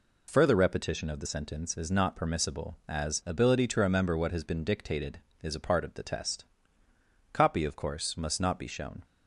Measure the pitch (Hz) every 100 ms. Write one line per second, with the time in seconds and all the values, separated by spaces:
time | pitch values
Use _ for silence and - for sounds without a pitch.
0 | _ _ - 131 156 98 90 92 - 80
1 | 80 73 73 76 76 76 87 - 82 95
2 | 95 - 82 82 - 71 80 - - 76
3 | 76 76 - 85 123 127 120 - 98 92
4 | 92 80 82 82 78 82 80 104 - 76
5 | 71 - _ _ 82 76 - 87 78 -
6 | - - - - - _ _ _ _ _
7 | _ _ _ - 156 87 73 - 78 73
8 | - - 78 - 92 82 - - 69 -
9 | - _